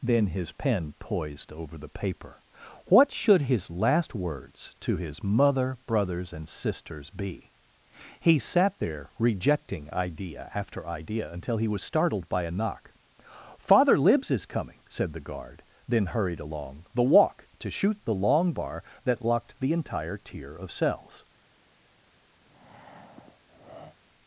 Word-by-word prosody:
Then 115 -4 +3
his 85 -1 -4
pen 95 - -1
poised 75 0 -5
over 80 0 -9
the 75 0 -11
paper. - - -7 0.4
What 265 +9 +8
should 200 - +5
his 125 -8 0
last 125 - +1
words 75 - -7
to - - 0
his 80 -5 -7
mother, 130 +4 +3
brothers 90 -6 -1
and 80 0 -9
sisters 75 -1 -6
be? 100 -2 -8 0.7
He 165 -3 +5
sat 185 - +2
there 75 -3 -5
rejecting 100 - +1
idea 90 -1 -5
after - - -6
idea 105 +1 -5
until 90 +7 -3
he 110 +1 0
was 105 -2 -2
startled - - 0
by 90 -1 0
a 85 - -5
knock. 105 +3 -4 0.7
"Father - - +7
Libs - - +4
is - - 0
coming," - - -6
said - - -3
the 80 - -7
guard, 70 - -11 0.3
then 115 -5 +2
hurried 90 -3 -2
along 75 +1 -9
"the 120 - +4
walk" 155 +11 +6
to - - -5
shoot 205 +1 0
the 110 - 0
long 145 - +3
bar - - -6 0.2
that 125 -2 0
locked 120 0 0
the 135 +3 +1
entire 165 -2 -3
tier - - -12
of - - -11
cells. - - -2
100 Hz, 140 wpm, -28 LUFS, 80-130 Hz, 0.7 s, What